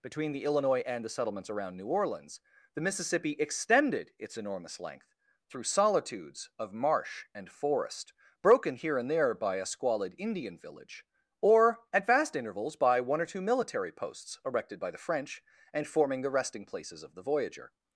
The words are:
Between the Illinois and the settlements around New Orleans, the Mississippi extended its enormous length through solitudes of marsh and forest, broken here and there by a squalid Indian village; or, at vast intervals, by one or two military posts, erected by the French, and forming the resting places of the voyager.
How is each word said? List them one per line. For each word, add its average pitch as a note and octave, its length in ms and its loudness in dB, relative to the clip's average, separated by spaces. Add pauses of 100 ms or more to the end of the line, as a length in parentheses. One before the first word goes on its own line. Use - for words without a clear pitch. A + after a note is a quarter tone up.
Between D3+ 300 -4
the C#3 140 -6
Illinois C#3 380 2
and A#2+ 220 -4
the A2 40 -6
settlements G#2 400 -4
around G2 280 -6
New F#2 80 -10
Orleans, A#2 560 -2 (320)
the D3+ 80 -6
Mississippi D#3+ 520 -2
extended D#3+ 840 2
its - 180 -12
enormous G2 440 -8
length D2 340 -12 (340)
through B2 160 -10
solitudes C#3+ 960 0
of G#2 160 -8
marsh C3 520 0 (100)
and G2 160 -14
forest, - 640 -2 (280)
broken F3 360 6
here D3+ 200 -2
and B2 140 -2
there D3 240 2
by F#2+ 220 -2
a F#2+ 80 -4
squalid G2+ 520 -2
Indian F3 400 -6
village; - 480 -16 (340)
or, A3+ 440 6 (100)
at G3 140 2
vast C#4+ 280 4
intervals, A2+ 400 -6
by B2 240 6
one C3+ 220 0
or E3+ 60 -2
two F#3+ 140 -8
military F#3+ 500 0
posts, - 520 -10
erected A2 360 -4
by F#2 100 -4
the E2 80 -10
French, - 460 -4 (280)
and D3+ 160 -4
forming C3+ 340 2
the C3+ 100 -2
resting B2+ 340 -2
places D#2+ 380 -12
of D2+ 100 -18
the F2 80 -16
voyager. G#2+ 500 -4 (240)